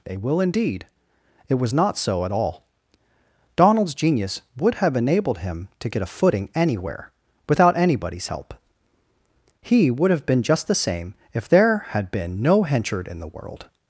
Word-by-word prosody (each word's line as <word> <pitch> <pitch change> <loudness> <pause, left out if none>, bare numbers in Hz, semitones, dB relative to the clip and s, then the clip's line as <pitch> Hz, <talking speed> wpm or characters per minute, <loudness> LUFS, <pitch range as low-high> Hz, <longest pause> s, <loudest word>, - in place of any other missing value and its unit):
"They 95 - -9
will 135 - -1
indeed. 185 - -1 0.6
It 135 - +2
was 125 -2 -2
not 175 +8 +1
so 95 -4 -1
at 95 - -6
all. - - -3 0.9
Donald's 190 -1 +5
genius 130 -10 -1 0.2
would 230 - +1
have 175 -9 0
enabled 155 - 0
him 90 0 -8
to - - -6
get - - -4
a - - -4
footing 100 -1 0
anywhere, 150 - -3 0.4
without 175 +4 +5
anybody's 105 - -1
help! - - -9 1.1
He 235 - +4
would 160 +10 +2
have 165 -7 0
been 130 -2 +2
just 155 +6 +1
the 210 - +1
same 90 - -3 0.2
if 115 -3 -5
there 210 +4 +5
had 105 -4 -4
been 90 +4 -6
no 190 - +4
Henchard 110 - -3
in 85 - -12
the 85 - -12
world!" - - -15
135 Hz, 170 wpm, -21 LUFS, -, 1.1 s, Donald's